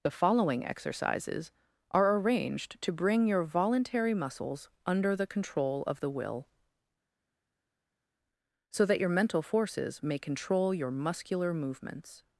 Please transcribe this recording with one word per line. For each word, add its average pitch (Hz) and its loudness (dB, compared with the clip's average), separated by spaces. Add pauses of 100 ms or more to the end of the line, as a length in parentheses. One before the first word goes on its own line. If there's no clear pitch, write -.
The 147 0
following 180 2
exercises - -4 (400)
are 196 4
arranged 190 -2
to - 0
bring 208 2
your 190 4
voluntary 226 2
muscles 139 -4 (160)
under 196 2
the 190 -2
control 139 -2
of 147 -2
the 143 -2
will, 123 -4 (2250)
so 202 2
that 202 2
your 180 2
mental 175 2
forces - -2
may 143 -2
control 185 0
your 143 -2
muscular 175 -2
movements. - -6 (160)